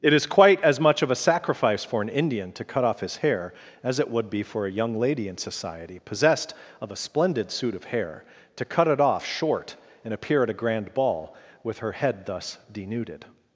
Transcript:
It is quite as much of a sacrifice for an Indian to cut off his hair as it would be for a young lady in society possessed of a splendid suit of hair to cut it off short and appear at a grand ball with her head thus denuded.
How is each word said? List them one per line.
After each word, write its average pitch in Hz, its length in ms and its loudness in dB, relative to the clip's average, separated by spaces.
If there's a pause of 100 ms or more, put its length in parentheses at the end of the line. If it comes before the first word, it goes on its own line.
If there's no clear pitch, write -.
It 147 120 6
is 147 120 4
quite 196 380 8
as 147 160 4
much 151 240 4
of 131 80 0
a 127 40 4
sacrifice 151 680 2
for 113 180 -2
an 104 80 -4
Indian 117 440 -2
to - 100 -10
cut - 200 -2
off 113 180 0
his - 160 -6
hair 98 360 -2 (300)
as 127 160 -2
it 147 100 0
would 113 220 -2
be 104 100 -2
for 104 240 -4
a 98 60 -2
young 110 260 -2
lady 120 300 -2
in 90 100 -10
society 85 680 -10
possessed 131 520 2 (260)
of 104 100 -10
a 98 40 -12
splendid 147 560 -2
suit 117 240 -4
of - 100 -12
hair 95 380 -6 (320)
to - 100 -6
cut 170 220 2
it 143 120 2
off 120 240 4
short - 520 -4 (280)
and 113 80 -8
appear 139 300 2
at 117 80 4
a 107 60 -4
grand 110 400 -4
ball 98 400 -2 (280)
with 110 160 -6
her 110 120 -4
head 104 340 -2
thus 90 320 -8 (140)
denuded. 104 540 -8 (300)